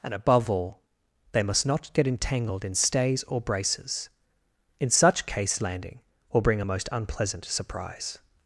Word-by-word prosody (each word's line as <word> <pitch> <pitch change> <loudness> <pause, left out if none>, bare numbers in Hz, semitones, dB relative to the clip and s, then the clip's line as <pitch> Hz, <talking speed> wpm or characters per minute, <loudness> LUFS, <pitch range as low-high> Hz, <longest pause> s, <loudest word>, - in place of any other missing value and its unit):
And - - -7
above 115 +3 +4
all 95 -2 -3 0.5
they 115 - +2
must 100 +4 +2
not 140 +3 -2
get 155 -3 +3
entangled 115 -6 -2
in 95 -1 -7
stays 130 +5 +3
or 125 - -4
braces. 100 -4 -2 0.7
In - - -1
such - - +6
case 100 -1 -1
landing 90 +7 -6 0.3
will 120 - +4
bring 110 -2 +2
a - - -2
most 95 0 -4
unpleasant 110 -3 -4
surprise. - - -6
110 Hz, 155 wpm, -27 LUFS, 95-125 Hz, 0.7 s, such